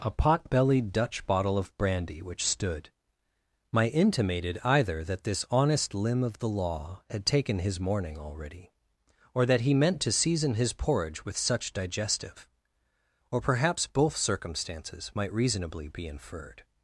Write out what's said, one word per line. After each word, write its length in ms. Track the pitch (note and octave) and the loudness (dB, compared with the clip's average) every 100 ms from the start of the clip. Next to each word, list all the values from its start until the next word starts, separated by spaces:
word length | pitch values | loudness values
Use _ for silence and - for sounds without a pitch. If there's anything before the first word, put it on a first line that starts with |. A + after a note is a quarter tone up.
A 60 | A2+ | -2
pot 400 | - D3+ D#3+ - | 2 4 4 2
bellied 420 | C3 C3+ C3 A2 | 4 6 4 2
Dutch 360 | A2 A#2 - - | -2 -2 -4 0
bottle 320 | F#2+ G2 G2 | 2 4 0
of 180 | F#2+ - | -2 -2
brandy 460 | G2 F#2 E2+ D#2 | 0 0 -4 -8
which 220 | F2+ F2 | -10 -4
stood 440 | - - F#2+ D#2 - _ _ _ _ _ _ _ _ | -2 0 -2 -4 -10 _ _ _ _ _ _ _ _
my 160 | A2+ A2+ | 2 4
intimated 720 | D3+ G#3 F#3+ F#2+ F2 F2 F2 | 4 4 4 0 0 -2 -2
either 400 | B2 C#3+ G#2 D#2+ | 2 2 2 -2
that 200 | D#2+ F#2 | -4 -4
this 220 | - G2 - | -2 -4 0
honest 440 | B2 C#3+ D3+ - | 2 4 2 0
limb 320 | G2+ A2 B2 | -2 0 0
of 140 | B2 G#2+ | -2 -2
the 100 | A#2 | -4
law 540 | G#2 F2 D#2+ D2+ F#2+ _ | -2 -2 -4 -8 -14 _
had 160 | A2 | -2
taken 340 | G2 C#3+ C3+ G2 | 2 2 2 0
his 200 | G2 F2+ | -2 -2
morning 380 | F#2+ G#2 E2 D#2 | -2 -2 -2 -8
already, 560 | D2+ D2+ D2+ F2+ F#2 _ _ _ _ _ _ | -10 -10 -12 -14 -20 _ _ _ _ _ _
or 120 | C3 | 0
that 160 | B2 B2 | 2 4
he 120 | B2+ | 4
meant 280 | C#3 D3 D#3+ | 4 4 2
to 100 | A#2 | 0
season 440 | - E3 E3 D3 | 2 2 2 0
his 180 | A2 A#2+ | 0 0
porridge 500 | - - B2+ D#2+ D#2+ | 0 0 0 -2 -6
with 140 | - - | -8 -4
such 380 | - A#2+ - | -2 -2 -4
digestive; 760 | - F#2 G#2 G#2+ - - - - _ _ _ _ _ _ _ _ | -6 -6 -4 -4 -4 -6 -14 -20 _ _ _ _ _ _ _ _
or 120 | B2 | -2
perhaps 460 | - B2 D#3+ F3+ - | 0 2 0 0 -2
both 280 | C3+ D3+ - | 2 2 2
circumstances 960 | - G2 F2 D#2+ - D#2+ - F2+ - | -2 -2 -4 -6 -8 -10 -12 -14 -8
might 200 | G#2 G2+ | -4 -2
reasonably 560 | G#2 B2+ G#2+ E2+ D#2+ D2 | 0 0 0 -4 -8 -10
be 180 | - E2 | -10 -10
inferred. 560 | D2 - E2+ C2+ - _ _ | -10 -12 -14 -14 -18 _ _